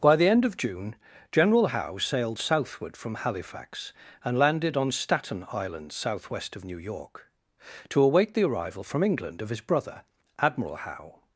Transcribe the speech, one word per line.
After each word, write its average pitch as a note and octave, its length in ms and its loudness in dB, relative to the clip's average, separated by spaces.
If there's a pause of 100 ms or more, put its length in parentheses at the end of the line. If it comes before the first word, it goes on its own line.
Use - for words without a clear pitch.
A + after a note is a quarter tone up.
By D3+ 140 8
the E3 120 4
end A#3 180 6
of A#3 120 -2
June G2+ 380 -6 (360)
General G#3 360 6
Howe G2 320 -4
sailed A2+ 400 -2
southward - 580 -2
from A2+ 200 -8
Halifax, - 760 -8 (320)
and B2 140 0
landed D3+ 400 2
on C3+ 140 0
Staten A#2+ 640 -2
Island E2 400 -6
southwest - 640 -6
of F#2+ 100 -12
New F2+ 140 -10
York, E2+ 540 -12 (560)
to C#3+ 160 6
await E3+ 320 4
the A3 80 2
arrival F#2+ 400 -2
from D3+ 200 -2
England F2+ 380 -2
of G#2+ 80 -6
his A2+ 120 -6
brother, - 420 -2 (340)
Admiral G#2 400 0
Howe. D#2 440 -12 (140)